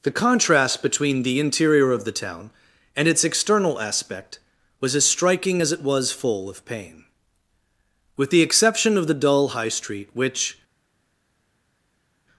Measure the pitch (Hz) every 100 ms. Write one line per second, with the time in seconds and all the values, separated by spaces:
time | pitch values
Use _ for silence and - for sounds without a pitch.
0 | 143 - 240 247 - 151 127 - 143 -
1 | 143 135 127 127 151 - 160 151 135 120
2 | 107 104 98 85 104 _ _ _ _ -
3 | 156 160 160 - - 208 185 117 107 -
4 | - 95 - - _ _ _ _ 131 143
5 | - - 175 185 190 180 156 165 139 135
6 | 127 - 131 101 95 - - 117 87 80
7 | _ _ _ _ _ _ _ _ _ _
8 | _ - 135 170 160 - 220 220 226 208
9 | 156 147 143 139 139 117 113 - - 101
10 | 101 117 131 - - - _ _ _ _
11 | _ _ _ _ _ _ _ _ _ _
12 | _ _ _